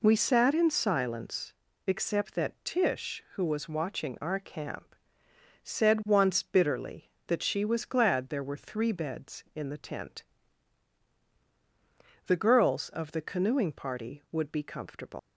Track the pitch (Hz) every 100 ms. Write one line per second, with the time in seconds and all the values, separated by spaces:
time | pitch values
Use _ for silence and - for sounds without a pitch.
0 | 214 220 - 240 247 311 330 - 214 151
1 | 123 117 120 - - _ _ _ - 185
2 | - 208 202 - 151 _ - 349 349 95
3 | - - _ - 170 147 - 151 180 -
4 | 143 - 160 190 - - 143 - _ _
5 | _ _ _ _ _ _ - - 214 214
6 | 214 202 196 180 - 185 151 123 117 -
7 | _ _ - 170 - 202 208 233 - 254
8 | 220 131 131 143 135 143 - 208 226 180
9 | 151 123 135 - _ - 139 147 - 127
10 | 82 - _ _ _ _ _ _ _ _
11 | _ _ _ _ _ _ _ _ _ _
12 | - _ - 175 208 254 165 143 - 160
13 | 156 160 - 180 196 269 180 - 135 127
14 | 117 147 _ 160 151 151 147 139 104 -
15 | 127 - _